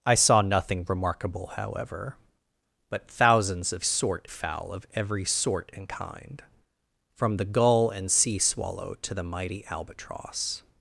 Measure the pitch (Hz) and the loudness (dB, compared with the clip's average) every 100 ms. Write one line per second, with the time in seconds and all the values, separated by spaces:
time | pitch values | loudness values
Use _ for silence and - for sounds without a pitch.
0 | - 120 - 113 98 98 - 92 87 92 | 4 6 8 6 6 2 2 -4 -2 0
1 | 90 - 87 92 90 - 104 104 - 92 | 0 -2 -6 -6 -10 -8 -6 -6 -8 -8
2 | 135 - _ _ _ _ _ _ _ 104 | -10 -12 _ _ _ _ _ _ _ -10
3 | - - 120 113 95 90 90 90 - - | -10 4 6 8 4 -2 -4 -4 -2 0
4 | 113 85 - - 80 78 85 98 - - | 0 -2 -8 -8 -6 -6 -8 -10 -6 -6
5 | 104 104 92 - 135 95 - - 95 - | -2 -2 -2 0 0 -2 -4 -14 -12 -10
6 | 87 - - 143 - _ _ _ _ _ | -10 -12 -14 -16 -18 _ _ _ _ _
7 | _ _ 117 101 98 107 120 117 113 98 | _ _ 0 0 0 4 6 6 4 0
8 | 95 - 123 98 - - 90 92 92 98 | 0 2 2 2 0 0 -6 -6 -10 -8
9 | - 95 87 87 92 95 - 80 82 - | -6 -6 -6 -6 -6 -8 -8 -8 -8 -14
10 | - - - - - - _ _ | -12 -12 -10 -8 -6 -8 _ _